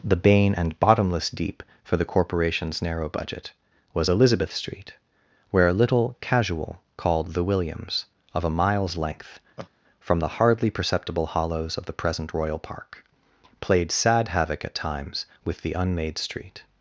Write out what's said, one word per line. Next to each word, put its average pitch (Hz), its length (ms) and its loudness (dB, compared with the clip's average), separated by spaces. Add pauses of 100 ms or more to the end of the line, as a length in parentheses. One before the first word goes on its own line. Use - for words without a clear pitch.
The 98 120 4
bane 101 400 6
and 82 260 -2
bottomless 98 500 4
deep 82 320 -6 (220)
for - 140 -2
the 85 80 0
corporation's 82 760 0
narrow 82 280 -4
budget - 420 -8 (420)
was 82 160 2
Elizabeth 101 460 4
street, - 400 -10 (560)
where 92 160 6
a 87 80 4
little 120 460 2
"casual" 90 640 -2 (120)
called 82 380 0
"The 87 80 0
Williams," 87 640 -4 (260)
of 85 120 -2
a 82 60 0
mile's 90 460 0
length, 78 440 -6 (600)
from 87 200 0
the 78 200 -4
hardly 117 300 4
perceptible 85 560 -2
hollows 82 540 -4
of - 80 -10
the 80 60 -10
present 80 420 -4
Royal 78 260 -4
Park, - 460 -16 (560)
played 87 280 2
sad 113 380 2
havoc 80 380 -2
at - 100 -14
times 73 520 -8 (180)
with - 160 -4
the 82 100 -4
unmade 85 460 -2
street. - 460 -10 (180)